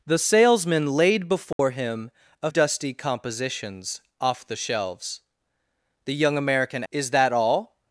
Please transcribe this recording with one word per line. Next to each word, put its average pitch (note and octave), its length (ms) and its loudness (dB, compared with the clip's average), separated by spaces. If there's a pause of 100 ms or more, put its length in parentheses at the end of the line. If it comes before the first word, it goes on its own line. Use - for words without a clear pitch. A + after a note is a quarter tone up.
The D#3 120 2
salesman F3 680 4
laid F3 420 2
before D#3+ 420 0
him A#2 380 -6 (320)
a D#3 80 -2
dusty D3 480 0
compositions A#2 1040 -8 (180)
off B2+ 280 -4
the A2+ 80 -8
shelves. G2+ 680 -6 (840)
The C#3 100 -4
young D3 200 2
American C3+ 540 -2
"Is C3+ 220 -4
that C3 200 4
all?" B2 440 0 (140)